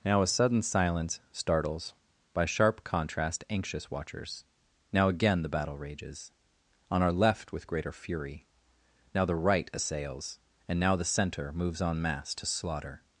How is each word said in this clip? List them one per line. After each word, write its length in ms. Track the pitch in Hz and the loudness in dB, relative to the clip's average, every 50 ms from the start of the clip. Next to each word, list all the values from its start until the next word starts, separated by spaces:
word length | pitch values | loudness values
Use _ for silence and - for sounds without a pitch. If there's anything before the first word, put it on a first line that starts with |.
| _ | _
Now 200 | 95 101 101 95 | 4 4 4 4
a 40 | |
sudden 360 | 92 - - 123 123 120 113 107 | 4 4 2 2 4 4 2 0
silence 560 | - - 98 90 87 85 85 82 82 - - _ _ | 2 2 2 4 4 2 0 -2 -4 -6 -10 _ _
startles 600 | - - - - 82 80 76 76 78 82 - - - _ _ _ _ _ _ _ _ | -12 -6 0 2 2 2 2 0 -4 -6 -8 -12 -16 _ _ _ _ _ _ _ _
By 120 | 87 85 | 0 0
sharp 380 | 82 - - 110 107 - - _ | 0 2 4 4 4 4 0 _
contrast, 600 | - - 85 78 80 - - 78 80 78 - - - | -4 -2 -2 -2 -2 -2 -2 -2 -2 -2 -6 -6 -4
anxious 400 | 107 95 95 - - 80 - - | -4 -4 -4 -4 -6 -8 -8 -6
watchers; 540 | - - - - - - - - - - _ _ _ _ _ _ _ _ _ _ | -8 -8 -8 -8 -12 -12 -12 -12 -14 -14 _ _ _ _ _ _ _ _ _ _
Now 180 | - 98 98 95 | 4 4 4 4
again 340 | 92 82 113 107 95 87 78 | 4 4 4 4 4 2 0
the 60 | 73 | 0
battle 280 | 73 82 73 71 71 | -2 -2 -2 -4 -6
rages 540 | 71 71 71 73 - - 71 73 - - - _ _ _ _ _ _ _ _ _ _ _ _ | -8 -10 -10 -10 -12 -12 -12 -12 -14 -16 -18 _ _ _ _ _ _ _ _ _ _ _ _
On 140 | 92 90 90 | 2 4 4
our 80 | 87 | 4
"left" 420 | 87 90 104 113 110 - - - - | 4 6 4 4 4 2 -8 -10 -10
with 140 | 82 - | -10 -6
greater 240 | - 85 80 78 73 | -4 -4 -4 -4 -4
fury; 560 | - - - - 85 80 71 71 73 73 _ _ _ _ _ _ _ _ _ _ _ _ _ _ - | -8 -8 -6 -6 -4 -4 -4 -8 -10 -14 _ _ _ _ _ _ _ _ _ _ _ _ _ _ 0
Now 120 | 95 95 | 0 2
the 100 | 85 85 | 2 2
"right" 340 | 82 82 98 98 90 - - - | 2 4 4 4 4 2 -4 -8
assails, 680 | - - - 80 73 71 71 65 69 - - - _ _ _ _ _ _ | -8 -6 -4 -4 -4 -4 -6 -8 -10 -12 -14 -16 _ _ _ _ _ _
and 120 | - 87 87 | -2 0 2
now 160 | 90 92 95 | 4 4 4
the 100 | 87 85 | 2 0
"Center" 480 | - - - 101 90 - - 73 71 73 | 0 0 0 0 0 -2 -4 -6 -6 -4
moves 300 | 82 87 87 82 82 92 | -2 -2 -2 -2 0 0
en 180 | 85 82 80 | 0 0 0
masse 320 | 82 82 73 69 - - - | 0 0 -2 -2 -6 -10 -10
to 140 | - - | -8 -6
slaughter. 560 | - - - - 87 78 73 69 69 67 - _ _ _ _ | -6 -6 -4 -4 -4 -6 -6 -6 -10 -14 -16 _ _ _ _